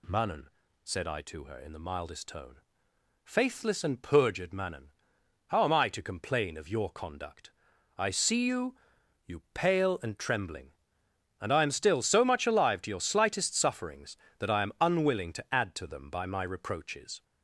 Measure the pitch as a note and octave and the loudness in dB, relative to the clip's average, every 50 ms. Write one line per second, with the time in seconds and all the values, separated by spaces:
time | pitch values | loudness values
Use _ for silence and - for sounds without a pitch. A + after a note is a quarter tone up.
0 | - - F2 G#2+ A2+ G2+ E2 D2 - _ _ _ _ _ _ _ _ - - F#2+ | -6 0 0 0 0 0 -4 -8 -12 _ _ _ _ _ _ _ _ -6 -4 -4
1 | F2 E2 D#2 D2+ D2 - - D#2+ C2+ C2+ C#2 B1+ C2+ D2+ D#2 D#2 D#2+ F2+ F#2 F2+ | -2 -4 -4 -6 -8 -10 -12 -12 -12 -12 -14 -14 -14 -14 -12 -8 -6 -4 -4 -4
2 | E2+ E2 D2+ - - - - D#2+ C2 B1 C2 - _ _ _ _ _ _ _ _ | -4 -6 -10 -12 -12 -12 -12 -12 -14 -14 -20 -20 _ _ _ _ _ _ _ _
3 | _ _ _ _ _ - - G#3 A3 A#3 - - - A3+ G3 - - D3+ C3 - | _ _ _ _ _ -2 2 2 2 2 -2 -4 -4 -4 -2 -2 -2 -4 -4 -4
4 | - - C#3+ D3 C3 A#2 F#2 F#2+ F2+ E2 F#2 F#2+ F#2+ F2+ D#2+ C#2 C2+ C#2 _ _ | -2 6 6 6 6 6 0 -4 -10 -8 -6 -6 -6 -6 -6 -10 -18 -20 _ _
5 | _ _ _ _ _ _ _ _ _ _ F3+ G#3+ G#3 D3 D#3+ D3+ C3 G#2 - G#2+ | _ _ _ _ _ _ _ _ _ _ 2 2 4 4 4 4 2 2 -2 -6
6 | F2+ - F#2 F2 - - C3+ B2 G#2 F2 D#2 D#2 D2+ D#2 G#2 A2+ G2+ F2+ _ - | -8 -8 -8 -8 -4 -2 0 0 0 -2 -6 -10 -8 -4 -2 -2 -2 -2 _ -8
7 | F#2+ E2 D2 C#2+ D2 D2 - - - - _ _ _ _ _ _ _ _ _ - | -10 -8 -8 -10 -12 -14 -14 -20 -20 -20 _ _ _ _ _ _ _ _ _ -2
8 | F#2+ G2 - - - - A3+ A#3+ B3 B3 B3+ B3+ B3 B3+ B3+ _ _ _ _ _ | -2 0 0 2 2 2 2 2 2 0 0 -2 -2 -4 -8 _ _ _ _ _
9 | _ _ _ _ _ - F2 E2 _ _ _ - - F3+ F#3+ F#3 F#3+ F#3+ F#3 - | _ _ _ _ _ -12 -12 -12 _ _ _ 0 2 2 4 4 2 2 0 0
10 | - A2+ G#2 - - - A#2+ G#2 G2 E2+ D#2 C#2 C2 C2+ _ _ _ _ _ _ | -4 -6 -6 -6 -2 -2 0 0 -2 -6 -8 -12 -14 -18 _ _ _ _ _ _
11 | _ _ _ _ _ _ _ _ G#2+ G#2 C#3 D#3 D#3 C#3+ C#3 - - G#3 F3 B2+ | _ _ _ _ _ _ _ _ 0 2 4 4 4 2 0 4 4 4 4 4
12 | A2+ - - G#3+ B3+ B3+ B3+ A#3 - A#3 A3+ G#3+ D#3 B2 G#2 F#2 - G#2+ G2+ F2 | 4 4 6 6 6 6 4 2 2 2 4 4 4 4 2 0 -2 -6 -4 -4
13 | - - - G3+ A3 A3 - G3+ F3 - - - - C#3+ - - - D#2+ C#2+ C#2+ | -2 0 4 4 4 4 2 -2 -4 -2 0 2 2 2 0 0 -10 -10 -10 -12
14 | C#2 - - _ _ - _ _ - G2+ G#2+ G#2 G2+ G2+ - _ D#3+ E3+ F3 E3 | -16 -18 -18 _ _ -20 _ _ 0 2 2 2 2 0 2 _ 2 4 4 4
15 | D3+ D3 B2+ G2+ F2+ E2+ E2 - - _ C3+ B2+ A#2+ F#2 _ - - D2+ D2 C#2 | 4 4 2 2 -2 -6 -8 -12 -4 _ 0 0 0 0 _ -12 -10 -10 -10 -12
16 | C#2 C2+ D#2+ F2 F#2 F#2 F#2+ F#2+ F#2 F2+ F#2 F2 - - G2+ E2 - - - - | -10 -8 -6 -6 -4 -2 -2 -4 -2 -4 -6 -8 -6 -6 -6 -6 -6 -12 -12 -12
17 | - - - - _ _ _ _ | -12 -14 -14 -16 _ _ _ _